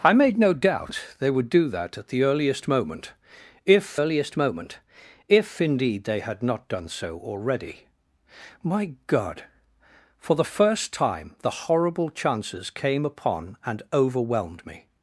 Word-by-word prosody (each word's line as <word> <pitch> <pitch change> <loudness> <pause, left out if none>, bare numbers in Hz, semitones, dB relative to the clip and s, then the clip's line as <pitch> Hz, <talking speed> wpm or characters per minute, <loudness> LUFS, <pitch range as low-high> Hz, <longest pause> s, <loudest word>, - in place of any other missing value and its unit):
I - - +9
made 260 -2 +6
no 205 -5 +6
doubt 315 - -1
they 135 - +2
would 130 -3 0
do 170 -3 +5
that 85 -6 -6
at - - -13
the 130 +1 +1
earliest 140 0 +1
moment 135 -4 -2 0.5
if 195 -5 +5
earliest 145 0 0
moment - - -2 0.5
if 210 -2 +5
indeed 130 -10 +1
they 110 -2 -1
had 110 +2 -7
not 120 -2 -2
done 85 -3 -6
so 85 0 -7
already. 110 +8 -5 0.8
My 190 -3 -2
God! - - -1 0.7
For - - +1
the - - +2
first 210 +1 +2
time - - -2
the - - -4
horrible 170 0 +1
chances 130 - -3
came 140 +1 -1
upon 95 - -4
and 115 -4 -5
overwhelmed 120 - 0
me. - - -17
135 Hz, 150 wpm, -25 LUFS, 115-175 Hz, 0.8 s, I